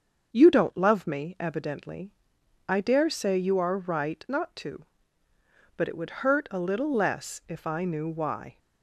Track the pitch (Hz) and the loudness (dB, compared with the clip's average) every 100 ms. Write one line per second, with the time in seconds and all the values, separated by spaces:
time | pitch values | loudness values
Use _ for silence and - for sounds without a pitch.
0 | _ _ _ 226 339 269 165 - 190 214 | _ _ _ 8 10 10 2 2 2 2
1 | 175 143 156 - 170 151 151 135 - 80 | 0 -6 -8 -6 -4 -4 -6 -8 -10 -12
2 | 196 _ _ _ _ _ - 190 196 262 | -12 _ _ _ _ _ -2 -2 2 2
3 | 311 - 202 190 185 190 175 196 180 160 | 2 0 -2 0 0 0 0 -2 -2 -2
4 | 147 160 - 285 339 - 151 - - _ | -4 -6 -6 -6 -6 -10 -12 -12 -18 _
5 | _ _ _ _ _ _ _ - 170 - | _ _ _ _ _ _ _ -6 -6 -4
6 | 160 - 262 285 - 185 175 202 302 247 | -10 -2 0 0 -2 -6 -2 -2 -2 0
7 | 175 110 - - - 165 165 156 185 156 | 0 -2 -10 -16 -14 -10 -6 -4 -4 -4
8 | 160 160 151 113 131 _ _ _ | -6 -4 -4 -4 -10 _ _ _